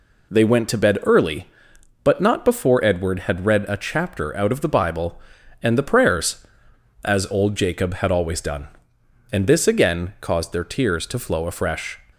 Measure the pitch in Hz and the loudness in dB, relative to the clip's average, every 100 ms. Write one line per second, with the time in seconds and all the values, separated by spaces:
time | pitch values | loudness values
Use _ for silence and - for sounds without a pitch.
0 | _ _ _ 104 110 117 113 107 104 101 | _ _ _ 4 4 4 2 2 2 2
1 | - 226 90 78 - _ _ - _ _ | 4 4 4 -4 -10 _ _ -20 _ _
2 | - - 208 277 - 240 135 127 107 87 | 0 2 2 2 0 0 2 2 2 0
3 | 95 92 - 92 98 107 98 101 - 156 | -2 -4 -4 -2 2 0 0 -6 -4 -4
4 | 180 - 76 67 104 131 165 135 87 82 | -6 -6 -8 -2 -2 -2 0 0 0 -2
5 | 85 - - - - - 117 117 139 240 | -6 -8 -20 -20 -20 -4 0 0 2 2
6 | 240 87 - - - _ - _ _ _ | 4 0 -4 -8 -20 _ -20 _ _ _
7 | - 101 95 101 104 101 95 85 92 92 | -2 0 0 0 0 0 -4 -2 -4 -2
8 | 95 90 82 82 - 73 73 - _ _ | 0 0 -2 -6 -6 -8 -12 -20 _ _
9 | _ _ _ 101 95 160 - 226 101 85 | _ _ _ -2 2 2 2 2 2 0
10 | 90 - - 85 80 87 87 - 120 82 | -6 -10 -4 -2 -2 -6 -6 -2 -2 -2
11 | - 123 - 80 85 - 87 78 - - | -4 -8 -4 -4 -4 -4 -4 -4 -10 -16
12 | _ | _